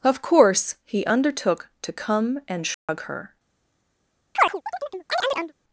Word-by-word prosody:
Of 265 0 +2
course 200 - +6
he 205 -4 -3
undertook 270 +6 +1
to - - -7
come 225 +5 -1
and 175 -3 -5
shrug 160 0 -5
her. - - -11
215 Hz, 95 wpm, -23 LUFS, 190-265 Hz, -, course